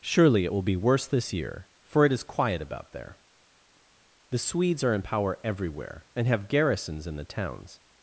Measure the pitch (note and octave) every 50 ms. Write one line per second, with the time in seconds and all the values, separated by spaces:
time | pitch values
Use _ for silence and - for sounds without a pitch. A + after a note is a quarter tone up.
0 | - - - F#3+ E3+ D3+ A#2+ G2+ F2+ E2+ F#2 G2+ F#2 G2+ F#2+ F2+ G2 A#2+ C3+ C3
1 | - - - A#2+ - - - F2 C#2 G1+ G1+ - - _ _ _ _ _ - D3+
2 | D3 C#3+ C3 A#2 - - - - C3 A#2 F#2 D#2+ D2+ C2+ B1+ - - _ - C2
3 | - - - _ _ _ _ _ _ _ _ _ _ _ _ _ _ _ _ _
4 | _ _ _ _ _ _ B2+ B2 - - - E3+ F#3 F3+ E3+ C#3+ C#3 B2 A2 G2+
5 | F#2 - A2+ G#2+ G2+ F#2+ F#2 - - A2+ G2+ F#2 G2 E2+ D2 D2 B1 G1+ - E2+
6 | - _ _ B2 A#2 B2 A#2+ G#2 G2+ G2+ C#3 C#3+ D#3 D3 A2 - - - D#2 D2+
7 | D#2 F2 D2+ D2 D2 - - G#2+ G2 D2+ A#1+ G1+ G1+ - - _ _ _ _ _